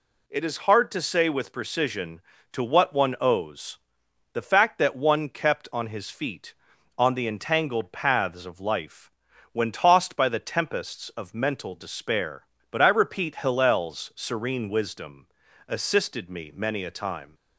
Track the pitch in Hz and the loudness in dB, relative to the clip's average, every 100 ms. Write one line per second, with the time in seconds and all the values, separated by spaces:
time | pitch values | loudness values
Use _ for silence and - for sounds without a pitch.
0 | _ _ _ 143 156 - - 208 220 190 | _ _ _ -6 -4 -2 4 6 4 -4
1 | - 175 165 139 - 123 110 - 143 104 | -2 2 2 0 -4 -8 -6 -2 -2 -2
2 | 85 85 _ _ _ - 120 160 180 143 | -6 -10 _ _ _ -6 4 4 4 2
3 | 135 127 131 107 78 73 - - _ _ | 2 2 2 2 -2 -12 -14 -14 _ _
4 | _ _ _ 120 - 190 226 - 143 127 | _ _ _ -10 4 4 4 2 0 2
5 | 151 151 151 - 151 147 - 120 113 107 | 2 2 0 0 0 0 -4 -6 -6 -8
6 | - - 139 90 - _ _ _ _ - | -12 -8 -8 -8 -18 _ _ _ _ 2
7 | 123 127 117 107 - 160 151 120 - - | 2 2 -4 -4 0 0 0 -4 -4 -2
8 | 143 123 95 87 87 85 98 104 80 - | 2 2 0 -6 -14 -8 -2 -2 -4 -18
9 | - _ _ _ _ 117 117 - 175 180 | -20 _ _ _ _ -2 -2 4 6 6
10 | - - 131 113 - 170 165 98 82 - | 4 0 0 0 -2 -2 -2 -6 -6 -12
11 | - - 92 110 135 139 104 90 107 - | -12 -12 -10 -4 -2 -2 -8 -12 -12 -12
12 | - 110 85 69 _ _ _ 113 160 208 | -4 -2 -2 -8 _ _ _ 4 4 4
13 | 202 - 165 - 139 123 131 104 85 - | 0 -2 -6 -2 -2 2 4 2 -2 -8
14 | - - - 113 120 131 107 110 98 - | -14 -10 -6 -4 -4 -4 -2 -2 -2 -8
15 | 78 71 _ _ _ _ - 113 - 202 | -14 -16 _ _ _ _ -8 -6 0 0
16 | - 123 90 90 78 90 107 104 90 - | 0 -10 -10 -10 -10 -6 -4 -4 -8 -8
17 | 101 82 71 78 _ | -8 -8 -12 _ _